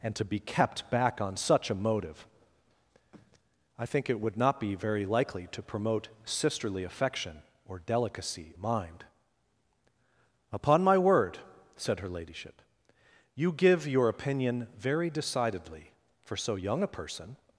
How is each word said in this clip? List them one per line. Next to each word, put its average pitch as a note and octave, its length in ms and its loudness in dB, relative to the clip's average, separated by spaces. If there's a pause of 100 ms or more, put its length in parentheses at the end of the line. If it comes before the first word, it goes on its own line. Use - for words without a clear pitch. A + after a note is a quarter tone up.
And A2 120 -4
to A2 100 -2
be G2+ 140 -4
kept - 500 0
back B2 320 2
on F#2+ 160 -4
such - 320 2
a A2 60 0
motive! G2 500 -2 (1500)
I A2+ 80 -4
think C#3 240 0
it A#2 100 0
would G#2+ 160 -2
not B2+ 240 2
be G2+ 140 -2
very G#2 320 0
likely G2+ 460 0
to - 100 -10
promote A2 480 -2 (160)
sisterly G2+ 580 -2
affection F2 600 -4 (220)
or F#2 140 -10
delicacy F#2+ 760 -2
mind.' F#2+ 480 -4 (1500)
"'Upon D3 300 4
my F#3+ 140 6
word,' F3+ 420 4 (380)
said G2+ 220 -2
her F#2 100 -8
Ladyship, E2 520 -12 (760)
'you E3 160 0
give E3+ 360 6
your B2+ 220 4
opinion B2 680 0
very D3 340 0
decidedly G#2+ 800 -4 (320)
for - 140 -6
so - 180 -2
young G2 260 -2
a G3+ 60 0
person. F2 500 -12 (220)